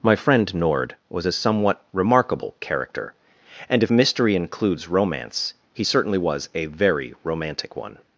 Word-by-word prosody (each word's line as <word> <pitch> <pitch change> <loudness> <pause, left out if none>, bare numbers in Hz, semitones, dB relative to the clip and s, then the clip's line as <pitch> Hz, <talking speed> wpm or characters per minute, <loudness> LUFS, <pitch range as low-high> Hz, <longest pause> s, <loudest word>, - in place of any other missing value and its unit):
My 110 -1 +6
friend 110 -5 +3
Nord 85 -2 0 0.2
was 90 +1 -3
a 90 - +1
somewhat 105 -3 +1
remarkable 120 +7 +2
character; - - -5 0.6
and 125 -2 +3
if 115 - +1
mystery 120 -4 +4
includes 85 -1 -2
romance, 90 -8 -1 0.2
he - - -4
certainly 100 -2 +2
was 75 -6 -2
a 80 - -3
very 75 0 0
romantic 80 -2 -5
one. - - -11
95 Hz, 145 wpm, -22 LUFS, 85-110 Hz, 0.6 s, My